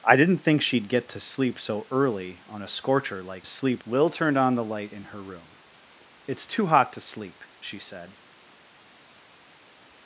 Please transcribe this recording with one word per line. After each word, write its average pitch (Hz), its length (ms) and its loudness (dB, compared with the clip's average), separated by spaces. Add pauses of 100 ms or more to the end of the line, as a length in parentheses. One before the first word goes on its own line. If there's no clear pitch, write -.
I 117 120 8
didn't 160 240 6
think 156 220 2
she'd 107 280 0
get 123 200 0
to - 100 -10
sleep 127 400 -2
so 107 320 -6
early 101 580 0
on 107 120 -10
a 95 60 -10
scorcher 131 560 0
like 92 240 -12
sleep." - 420 -2
Lil 135 240 4
turned 151 280 2
on 127 180 4
the 117 80 -2
light 104 280 -8
in 98 120 -14
her 101 180 -14
room. 92 360 -16 (680)
"It's - 200 -6
too 214 200 0
hot 151 280 4
to 113 60 -12
sleep," - 440 -10 (160)
she - 180 -12
said. 92 360 -14 (1900)